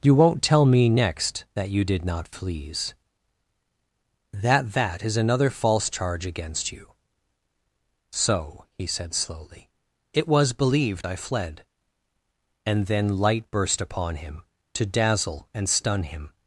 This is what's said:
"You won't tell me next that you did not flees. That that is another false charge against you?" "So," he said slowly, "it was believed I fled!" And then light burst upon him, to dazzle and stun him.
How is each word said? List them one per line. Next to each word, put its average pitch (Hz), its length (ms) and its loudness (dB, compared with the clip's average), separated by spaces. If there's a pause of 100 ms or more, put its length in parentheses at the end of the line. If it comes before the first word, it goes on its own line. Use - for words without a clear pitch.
"You 139 120 8
won't 160 260 6
tell 151 240 6
me 123 240 6
next 113 640 0
that 98 160 -4
you 101 160 2
did 92 180 0
not 85 240 -4
flees. 80 680 -8 (1400)
That 117 400 2
that 98 300 -2
is 107 140 -2
another 123 320 2
false 110 400 0
charge 87 360 -6
against 82 460 -6
you?" - 220 -20 (1160)
"So," 82 540 -2 (120)
he 92 100 -6
said 85 260 -6
slowly, - 560 -8 (440)
"it 156 140 0
was 143 260 2
believed 127 540 0
I 92 120 -6
fled!" 90 480 -6 (1000)
And 104 220 0
then 104 320 0
light 110 320 0
burst 98 300 -2
upon 85 360 -6
him, 78 280 -12 (300)
to 117 120 -2
dazzle 107 680 0
and 101 160 -4
stun 101 360 -2
him. 73 280 -12 (140)